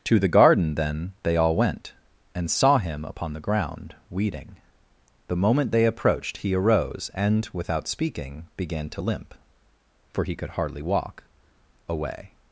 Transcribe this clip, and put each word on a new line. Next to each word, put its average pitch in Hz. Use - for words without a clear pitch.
To 113
the 95
garden 98
then 78
they 85
all 82
went, 101
and 85
saw 135
him 78
upon -
the 78
ground, 90
weeding. 90
The 90
moment 113
they 113
approached -
he 98
arose, 92
and, 107
without 85
speaking, 78
began 80
to -
limp, 95
for 92
he 82
could 78
hardly 73
walk; 87
away. 78